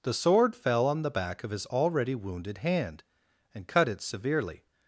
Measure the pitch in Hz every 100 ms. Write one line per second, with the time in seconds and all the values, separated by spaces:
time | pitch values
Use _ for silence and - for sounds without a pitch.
0 | 131 113 170 202 240 - 127 120 131 151
1 | 151 98 90 87 110 101 - 123 165 160
2 | 120 127 98 87 90 98 156 180 98 78
3 | _ _ _ _ _ 110 90 170 147 95
4 | - 107 123 156 95 76 _ _